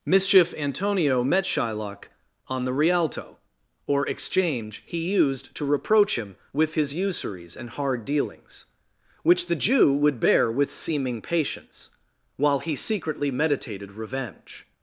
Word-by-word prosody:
Mischief 190 -2 +5
Antonio 145 -2 0
met 190 +9 +1
Shylock 105 - -2 0.4
on 130 -1 -4
the 125 0 -2
Rialto, 160 +2 -1 0.5
(or 140 0 0
Exchange) 125 - 0
he 170 +2 -4
used 135 -9 0
to 145 - -3
reproach 205 +8 +2
him 105 -5 -6 0.2
with 155 +2 0
his 150 -1 0
usuries 100 - -2
and 120 - -10
hard 130 -3 -3
dealings, 145 +3 -4 0.6
which 175 +2 +3
the 170 -3 -2
Jew 220 - +5
would 145 -4 +1
bear 115 - +3
with 140 +5 0
seeming 130 -8 +2
patience, 165 -4 -4 0.5
while 145 0 +2
he 160 +2 -4
secretly 155 - +2
meditated 125 -9 -2
revenge. 115 +4 -8
145 Hz, 135 wpm, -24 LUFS, 125-170 Hz, 0.6 s, Mischief